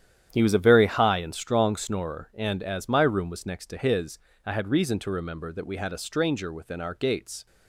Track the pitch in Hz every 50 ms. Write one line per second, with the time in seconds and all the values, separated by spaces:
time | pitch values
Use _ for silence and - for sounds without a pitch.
0 | _ _ _ _ _ _ - 117 113 107 98 101 90 117 120 117 107 98 - -
1 | 113 107 98 90 87 80 73 - - - 123 117 113 107 107 - - - 107 95
2 | 87 80 76 80 - _ _ 110 110 107 101 92 92 95 98 92 - - 123 139
3 | 156 135 104 98 87 87 85 - - 92 90 - - _ - 87 - 127 117 92
4 | 85 76 - _ _ _ _ _ _ 104 101 107 98 98 131 170 190 135 113 95
5 | - 101 95 90 85 82 82 80 80 82 82 98 - 90 95 92 101 95 90 -
6 | - - - 151 165 165 147 101 95 85 80 80 - - 87 85 85 85 87 _
7 | - - 113 85 - - - - - _ _ _ _